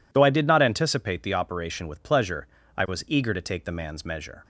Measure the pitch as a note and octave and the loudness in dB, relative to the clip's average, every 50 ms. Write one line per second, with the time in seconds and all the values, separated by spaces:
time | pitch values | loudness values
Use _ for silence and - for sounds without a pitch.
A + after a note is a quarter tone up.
0 | _ _ _ C#3 C#3+ C#3+ C3+ D#3 D3+ D3 D#3+ D3+ C#3+ A#2+ G#2+ - D#3+ D3+ - C3 | _ _ _ 6 6 6 6 2 2 4 6 6 6 4 4 0 0 0 -2 -4
1 | - G#2 F2+ E2 - G2 F#2+ F2+ F2+ - F2+ F2 E2+ E2 - - F2+ D#2 D2 - | -2 -4 -6 -4 -4 -2 -2 -2 -2 -2 -4 -6 -6 -6 -6 -8 -8 -10 -10 -12
2 | _ - D3+ C3+ A2 F2+ E2+ D2 - _ _ _ _ _ _ - F#2+ F#2+ F#2 E2+ | _ 0 2 2 2 0 -6 -8 -10 _ _ _ _ _ _ -4 -2 -2 -4 -8
3 | - - D3+ C#3+ B2+ A2+ G2+ F#2 - - G2 F2 - - E2+ E2+ D#2+ D2+ D#2 D#2+ | -4 0 0 0 0 0 -4 -4 -4 -6 -8 -6 -6 -6 -8 -6 -8 -8 -12 -10
4 | - E2+ D#2+ D#2 D2 - - - - | -8 -8 -8 -8 -10 -12 -16 -18 -20